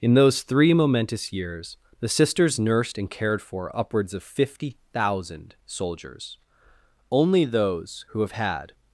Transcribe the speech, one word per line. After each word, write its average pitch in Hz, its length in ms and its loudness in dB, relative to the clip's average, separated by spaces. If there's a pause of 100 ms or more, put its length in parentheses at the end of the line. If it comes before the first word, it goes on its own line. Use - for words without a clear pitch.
In 120 140 4
those 135 260 6
three 151 320 4
momentous 127 580 0
years 85 460 -10 (220)
the 113 100 -6
Sisters 156 500 2
nursed 113 380 0
and 101 100 -8
cared 107 320 -4
for - 380 -10
upwards 104 380 -2
of 92 80 -8
fifty - 520 -4 (160)
thousand 92 640 -4 (140)
soldiers. - 720 -10 (720)
Only 170 320 4
those 101 640 -2
who - 120 -8
have 104 140 -2
had 92 400 -6 (200)